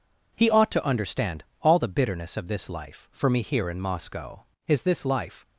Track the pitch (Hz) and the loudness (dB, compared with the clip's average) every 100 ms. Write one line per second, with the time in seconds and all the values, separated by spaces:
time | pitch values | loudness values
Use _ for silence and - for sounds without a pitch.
0 | _ _ _ - 226 214 214 170 147 123 | _ _ _ 2 4 6 4 2 0 0
1 | 101 - 104 80 - _ 151 170 107 90 | -2 -2 -4 -4 -12 _ 4 4 2 0
2 | 120 85 85 - 87 104 - 82 73 - | 0 -2 -6 -8 -4 -6 -4 -8 -10 -18
3 | _ - 135 123 107 131 87 87 95 90 | _ -2 2 2 0 -2 -2 -4 -4 -4
4 | - 87 64 - _ _ - 147 180 175 | -6 -8 -10 -16 _ _ -2 0 0 -2
5 | 135 131 90 - _ | -2 -2 -4 -12 _